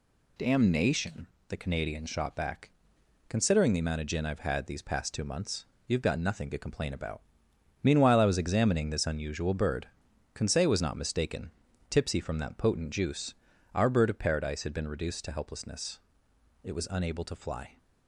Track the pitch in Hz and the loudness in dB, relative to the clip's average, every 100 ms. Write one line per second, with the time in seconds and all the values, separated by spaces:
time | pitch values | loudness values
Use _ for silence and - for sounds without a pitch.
0 | _ _ _ - 120 135 107 78 107 151 | _ _ _ -4 0 4 4 6 2 2
1 | 87 - 82 _ _ 92 95 82 78 76 | -4 -10 -18 _ _ -6 -2 0 0 -4
2 | 78 - 71 - 69 - - _ _ _ | -6 -4 -4 -4 -6 -8 -18 _ _ _
3 | _ _ _ 117 - 202 165 90 82 80 | _ _ _ -2 4 4 6 4 2 -2
4 | 78 82 76 76 78 69 67 71 - 69 | -2 -2 -2 -4 -2 -2 -2 -10 -4 -4
5 | - - 73 69 104 - - _ - 123 | -4 -8 -6 -6 -8 -10 -12 _ -4 0
6 | 110 78 90 - 71 71 - - 76 65 | 0 0 -2 -4 -8 -8 -8 -6 -6 -6
7 | 52 - _ _ _ _ _ _ 131 147 | -8 -10 _ _ _ _ _ _ 4 6
8 | 135 117 107 90 82 104 113 82 76 76 | 8 8 6 4 2 4 4 4 0 -2
9 | - 78 76 76 87 95 95 64 - _ | -2 -2 -6 -2 -2 2 0 0 -8 _
10 | _ _ _ - 107 160 175 95 78 58 | _ _ _ -2 0 2 4 2 0 -4
11 | 78 - 78 - - _ _ _ _ 143 | -4 -2 -2 -4 -12 _ _ _ _ 0
12 | - 87 - 80 71 - 113 82 78 101 | 2 -4 -2 -4 -4 0 0 0 -4 -2
13 | 85 71 - - _ _ _ - 123 123 | -4 -4 -12 -14 _ _ _ 0 2 4
14 | 110 101 90 78 71 73 76 78 78 73 | 2 2 0 0 -2 -4 -4 -4 -6 -4
15 | 82 - - 76 - - - 71 - - | -6 -6 -8 -8 -8 -10 -12 -10 -10 -12
16 | _ _ _ _ _ _ 95 78 82 92 | _ _ _ _ _ _ -8 -6 -4 -2
17 | 87 80 82 82 - 62 - _ _ _ | -2 -4 -6 -8 -6 -8 -10 _ _ _